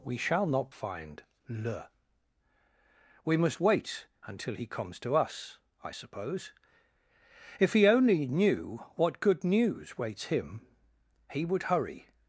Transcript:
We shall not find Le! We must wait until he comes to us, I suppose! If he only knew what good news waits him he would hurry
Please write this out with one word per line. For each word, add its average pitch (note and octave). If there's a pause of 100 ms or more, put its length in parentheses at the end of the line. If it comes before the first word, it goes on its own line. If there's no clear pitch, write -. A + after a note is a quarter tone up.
We B2+
shall F3+
not C3+
find E2 (240)
Le! A2 (1300)
We D#3+
must E3
wait - (200)
until G2+
he A2+
comes F#2+
to C3
us, - (240)
I -
suppose! - (1080)
If F#3
he G#3
only G#3+
knew C3 (180)
what E3
good F#3+
news G3
waits A2+
him A#2 (640)
he D#3
would F3+
hurry B2+ (220)